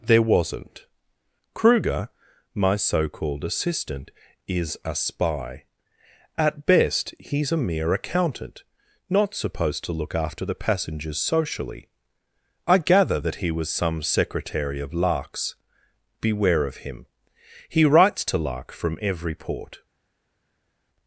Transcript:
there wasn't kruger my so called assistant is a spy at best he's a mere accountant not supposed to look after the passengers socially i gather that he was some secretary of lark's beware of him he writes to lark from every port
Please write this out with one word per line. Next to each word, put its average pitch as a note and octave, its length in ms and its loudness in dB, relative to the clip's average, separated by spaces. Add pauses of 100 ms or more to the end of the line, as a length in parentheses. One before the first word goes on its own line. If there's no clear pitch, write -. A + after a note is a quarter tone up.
there A#2 180 6
wasn't F#2+ 640 0 (680)
kruger A2 560 4 (460)
my G2 200 4
so D#2+ 320 0
called D2 360 -4
assistant D#2+ 640 -6 (380)
is F2 360 -2
a D2+ 120 -4
spy C#2 720 -4 (720)
at D3+ 280 -2
best C#3+ 540 2
he's C#3+ 320 -2
a D#3+ 60 0
mere E2+ 360 0
accountant - 720 -4 (460)
not G3 260 2
supposed - 480 -2
to F2 100 -4
look D#2+ 220 -4
after D#2+ 280 -2
the F#2 120 -4
passengers D#2 640 -4
socially D#2 680 -4 (800)
i F3+ 120 4
gather D#3 400 4
that D2+ 180 -2
he F2 140 -2
was D#2+ 200 -2
some D#2+ 320 -2
secretary D2+ 760 -2
of C#2+ 140 -6
lark's E2+ 600 -2 (640)
beware G2+ 440 2
of C2+ 140 -6
him B1+ 280 -12 (600)
he D#3+ 160 4
writes D#3+ 420 6
to - 120 0
lark C2 340 -4
from E2 280 -4
every F2 340 -2
port - 460 -8 (1300)